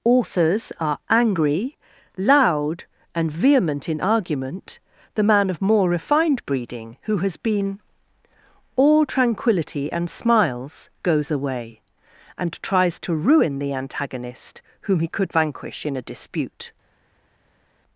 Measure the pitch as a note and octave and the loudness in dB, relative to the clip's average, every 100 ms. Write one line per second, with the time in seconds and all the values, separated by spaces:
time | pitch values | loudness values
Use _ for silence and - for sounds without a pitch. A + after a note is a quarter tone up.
0 | A#3+ B3 G#3+ - D#3+ G#3 - - D#3 D3 | 4 2 2 0 2 0 -4 -6 -4 -4
1 | _ A3+ A#3 F3 D3+ D3+ B3 _ _ _ | _ 2 2 2 2 0 -4 _ _ _
2 | _ - G3 C#4+ A3 D3+ D3 E3+ - _ | _ -4 4 4 4 2 -2 -6 -12 _
3 | _ E3 E3 D#3 B3 C#4+ F3 C#3+ - D#3 | _ -2 -2 2 4 4 2 -2 -4 -2
4 | F#3 A3+ E3+ C#3+ C3 E3+ - - _ _ | 0 0 0 -4 -4 -8 -12 -16 _ _
5 | _ - G#3 G#3 F#3+ E3+ F#3+ A3 F#3 F3 | _ -2 2 4 2 0 2 4 2 0
6 | - D4 E4 C4 - C3+ A#2+ A#2+ A2+ A#2+ | 0 2 2 0 0 -4 -2 -10 -10 -12
7 | - G3+ F#3+ - A3+ G#3 G3 G3 _ _ | -4 -2 -2 -4 -2 0 -2 -6 _ _
8 | _ _ _ _ _ _ _ - C#4+ D4+ | _ _ _ _ _ _ _ 2 4 4
9 | D4+ C4+ B3 A3 B3 F#3+ D#3 D3+ C#3 E3+ | 2 2 0 2 0 2 0 -4 -4 -4
10 | F3 - A3+ A#3 D#3+ B2 C#3 - - _ | -4 -2 2 4 2 -2 -8 -12 -14 _
11 | F3+ D#3 C#3+ D3 C#3 B2+ A2+ A2+ _ _ | 0 0 0 -2 -2 -4 -8 -16 _ _
12 | _ _ - - F3 - - F#3+ F3+ - | _ _ -20 -6 -6 -4 -2 2 2 0
13 | - D#3+ F3 D#4 F3 C#3 C#3 C3+ C3+ - | -4 0 4 4 4 0 -2 -4 -6 -6
14 | C#3 B2+ B2 B2 - - _ _ - F3+ | -6 -6 -8 -10 -14 -14 _ _ -2 0
15 | D#3+ - F#3+ D#3+ D#3 - A#2+ - D3+ C3+ | 0 -2 0 0 0 -4 -12 -8 -6 -6
16 | - B2 - E3 C3+ _ - _ _ _ | -8 -12 -8 -6 -6 _ -16 _ _ _
17 | _ _ _ _ _ _ _ _ _ | _ _ _ _ _ _ _ _ _